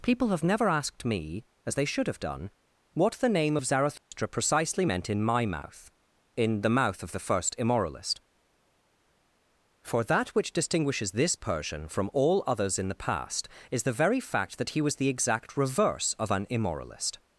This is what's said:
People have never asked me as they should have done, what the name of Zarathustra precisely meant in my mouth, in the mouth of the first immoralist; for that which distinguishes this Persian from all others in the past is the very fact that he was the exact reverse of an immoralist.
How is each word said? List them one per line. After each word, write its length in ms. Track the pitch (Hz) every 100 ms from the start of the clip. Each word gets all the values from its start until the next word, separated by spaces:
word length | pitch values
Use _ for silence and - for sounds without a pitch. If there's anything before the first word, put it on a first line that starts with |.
People 280 | - 247 240
have 140 | 180
never 240 | 170 220 220
asked 380 | 156 139 _
me 400 | 123 104 78 90 - _
as 100 | -
they 100 | -
should 220 | 143 - 247
have 120 | -
done, 300 | 82 69 92 _ _ _ _
what 200 | 147 202
the 140 | - 254
name 280 | 190 151
of 120 | 151 131
Zarathustra 640 | 135 147 - _ - 107
precisely 580 | - - 151 160 -
meant 260 | 175 90 90
in 140 | 104
my 220 | 110 120
mouth, 440 | 113 78 - - - _ _ _ _
in 260 | - 113 107
the 80 | 113
mouth 320 | 123 120 92
of 120 | 90
the 60 | 92
first 360 | - 98 - -
immoralist; 640 | 117 120 85 65 - - _ _ _ _ _ _ _ _ _ _ _ _ _ _ _ _
for 220 | - 117
that 320 | 113 175 247
which 160 | 220 -
distinguishes 600 | 175 - 175 143 - 101
this 240 | 104 170 -
Persian 500 | - 82 76 76 78
from 220 | - 98
all 300 | 135 143 190
others 320 | - 110 98 95
in 120 | 95
the 140 | 92
past 440 | - 90 62 - - - -
is 120 | 127
the 120 | 135
very 240 | 113 165 254
fact 380 | - 113 95 -
that 140 | 120
he 100 | 151
was 160 | 147 -
the 100 | 135
exact 480 | 127 - 113 -
reverse 580 | - 135 131 208 65 - -
of 100 | 107
an 160 | 98 101
immoralist. 680 | 120 101 73 62 57 - - _